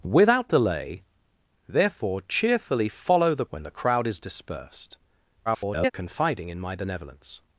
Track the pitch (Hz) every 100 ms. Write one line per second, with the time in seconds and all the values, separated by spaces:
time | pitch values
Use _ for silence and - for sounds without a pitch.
0 | 92 123 208 254 247 151 107 80 69 87
1 | _ _ _ _ _ _ - 123 202 -
2 | 104 95 - - 226 240 - 127 107 -
3 | - 180 170 139 123 78 78 - 123 120
4 | 117 101 98 - - 71 65 - - -
5 | _ _ _ _ 113 113 101 104 254 -
6 | 90 - 160 127 85 87 92 92 95 92
7 | 73 71 - - _